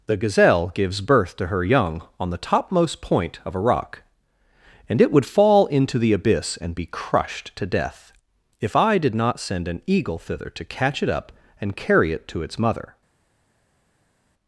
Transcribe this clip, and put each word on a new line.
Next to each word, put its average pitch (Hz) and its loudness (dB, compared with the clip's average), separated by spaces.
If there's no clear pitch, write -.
The 107 0
gazelle 104 4
gives 98 -2
birth 98 2
to 95 -4
her 92 -2
young 90 0
on 87 -4
the 87 -6
topmost 180 -2
point 95 -2
of 82 -10
a 92 -2
rock, 101 -2
and 117 0
it 226 6
would 143 4
fall 202 6
into 135 0
the 113 4
abyss 92 0
and 85 -8
be 85 -8
crushed - -4
to 104 -6
death, 90 -6
if - -6
I 208 4
did 139 0
not 113 0
send 87 -6
an 87 -6
eagle 165 -2
thither - -8
to - -12
catch - -4
it 165 -2
up 78 -4
and 101 -6
carry 131 2
it - -8
to 87 -8
its - -10
mother. - -2